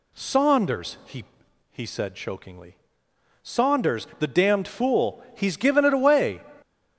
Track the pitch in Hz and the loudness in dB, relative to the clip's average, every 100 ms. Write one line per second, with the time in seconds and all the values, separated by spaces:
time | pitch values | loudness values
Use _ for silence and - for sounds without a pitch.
0 | _ - - 269 294 269 175 104 85 - | _ -16 -2 2 4 2 2 -4 -8 -14
1 | - 131 101 _ _ _ _ - 113 - | -16 -16 -16 _ _ _ _ -12 -10 -6
2 | 101 92 - 95 - 90 87 _ _ _ | -6 -6 -10 -10 -12 -18 -20 _ _ _
3 | _ _ _ _ - - 262 285 170 113 | _ _ _ _ -6 0 2 2 0 -2
4 | - - 147 131 196 202 190 - 254 226 | -8 -6 -2 2 2 2 -2 -4 0 2
5 | 113 - - - 196 160 262 277 285 269 | 0 -4 -20 -4 -4 0 2 4 2 4
6 | 277 294 123 92 - - _ _ _ | 4 4 2 -4 -14 -20 _ _ _